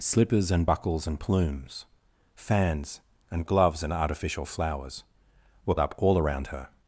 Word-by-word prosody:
Slippers 110 -5 +4
and 85 -2 +2
buckles 80 -2 0
and 75 -2 -4
plumes, 75 -9 -2 0.5
fans 85 -8 -1 0.3
and 85 -1 -4
gloves 90 -3 +4
and 75 - -4
artificial 75 -3 -2
flowers, 70 -5 -5 0.6
were - - +2
up - - 0
all 95 0 +5
around 70 -5 0
her. - - -10
80 Hz, 140 wpm, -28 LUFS, 75-95 Hz, 0.6 s, all